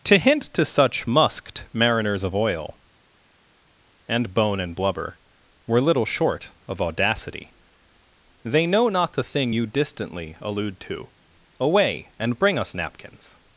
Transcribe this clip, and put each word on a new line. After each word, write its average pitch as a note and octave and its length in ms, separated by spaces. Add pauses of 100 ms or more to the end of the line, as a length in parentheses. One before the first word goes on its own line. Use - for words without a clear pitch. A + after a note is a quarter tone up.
To G3+ 120
hint C4+ 260 (100)
to E3 120
such - 420
musked - 680
mariners A2+ 500
of F2+ 100
oil, G2 440 (1300)
and A2+ 260
bone, G#2+ 240
and F2 160
blubber, F#2 440 (480)
were A#2 140
little C#3 240
short - 460 (160)
of F#2 140
audacity. F#2+ 720 (920)
They D3 240
know A3 220
not F3+ 240
the B2+ 100
thing B2+ 320
you A#2 140
distantly F2+ 760
allude G#2 400
to. - 280 (520)
Away, C#3+ 580
and A#2 200
bring F#3+ 200
us F#2+ 160
napkins! - 640 (180)